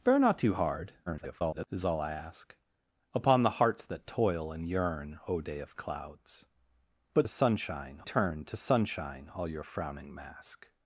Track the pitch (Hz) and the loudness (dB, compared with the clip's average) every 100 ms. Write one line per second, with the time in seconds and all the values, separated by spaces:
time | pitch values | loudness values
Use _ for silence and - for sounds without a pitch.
0 | - 277 254 - 117 92 82 71 - _ | 6 6 6 4 2 4 0 0 -8 _
1 | - 78 69 - 82 - - 95 90 80 | -6 -6 -8 -2 -2 -2 -6 -2 0 0
2 | 76 76 82 - - - _ _ _ _ | -2 -6 -8 -14 -20 -20 _ _ _ _
3 | _ - 135 127 117 - 117 - - 87 | _ 0 4 6 6 4 2 2 -8 -10
4 | - - 107 85 78 80 82 92 90 78 | -6 2 2 2 -4 -6 -2 2 2 -2
5 | 73 76 - 87 78 73 69 - - 73 | -8 -10 -4 -4 -2 -8 -8 -10 -8 -8
6 | 73 76 - - _ _ _ _ _ _ | -8 -14 -20 -20 _ _ _ _ _ _
7 | _ - - - 123 104 - 71 67 69 | _ 0 2 2 2 2 -2 -8 -10 -12
8 | - 123 95 78 - - - 123 104 - | -2 0 2 -2 -8 -8 2 2 2 -2
9 | 71 69 73 92 85 78 - - 78 71 | -8 -10 -12 -6 -6 -6 -8 -6 -6 -8
10 | 73 67 73 - - - - _ | -12 -14 -14 -16 -20 -20 -20 _